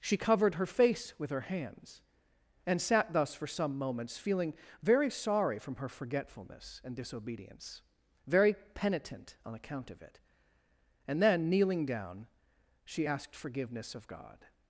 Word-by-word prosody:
She 205 - +1
covered 215 -3 +4
her 190 +3 0
face 240 +5 +3
with 150 -2 -5
her 135 -2 -3
hands, 180 -7 -8 0.6
and 180 -1 +2
sat 215 -6 +3
thus 150 -3 +2
for 150 - -7
some 145 -2 -3
moments, 120 -4 -4
feeling 180 -6 -1 0.3
very 255 +6 +5
sorry 210 -3 0
from 135 -3 -9
her 135 0 -6
forgetfulness 140 +2 -8
and 125 -1 -9
disobedience; 115 -5 -10 0.4
very 200 +4 +7 0.2
penitent 195 -8 -3
on 115 - -10
account 130 +3 -10
of - - -16
it; - - -21 0.9
and 145 +7 -1
then, 175 -7 +6
kneeling 190 -4 +3
down, 110 -4 -7 0.6
she 160 - -2
asked 145 -2 -4
forgiveness 125 -5 -7
of 110 -2 -14
God. - - -16
150 Hz, 145 wpm, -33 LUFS, 130-195 Hz, 0.9 s, very